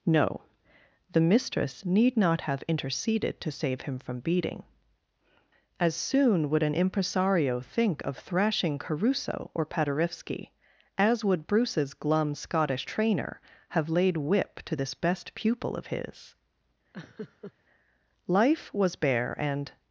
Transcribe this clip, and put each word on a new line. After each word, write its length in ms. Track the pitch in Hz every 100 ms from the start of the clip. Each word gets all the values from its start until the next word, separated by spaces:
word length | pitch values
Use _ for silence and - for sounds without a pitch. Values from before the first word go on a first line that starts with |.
No, 360 | - 160 117 - _ _ _ _ _ _ _
the 100 | 165
Mistress 640 | 165 226 - - 139 -
need 320 | 180 190 247 240
not 240 | 185 165
have 220 | - 139 -
interceded 720 | 160 135 - - 220 - -
to 100 | 160
save 300 | - 139 127
him 180 | - 127
from 200 | - 127
beating. 440 | 165 180 - - - _ _ _ _ _ _ _ _ _ _ _
As 160 | 170
soon 540 | 160 - 269 269 185 147
would 140 | 156
an 120 | 151
impresario 840 | 156 185 202 185 190 190 190 139 123
think 420 | 127 - 226 147
of 140 | - 135
thrashing 600 | - 175 214 - 170 143
Caruso 760 | - 151 226 269 - - -
or 120 | -
Paderewski 840 | 156 - 147 143 170 - - - - _ _ _ _ -
as 260 | 202 233
would 240 | 202 180 151
Bruce's 460 | 208 240 - 139
glum 420 | - 151 156 151
Scottish 500 | 147 - 165 151 131
trainer 580 | - - 226 180 - - - - _
have 220 | 170 156
laid 260 | 165 185 160
whip 440 | 143 196 - -
to 100 | -
this 200 | 143 139
best 380 | - 170 180 -
pupil 420 | - 214 233 - -
of 120 | -
his. 460 | - - - - _ _ _ _ _ _ 196 - - - _ 202 _ _ _ _ _ _ _ -
Life 480 | 180 247 320 -
was 220 | 202 185 -
bare 400 | 143 120 123 -
and 340 | 147 143 139 - _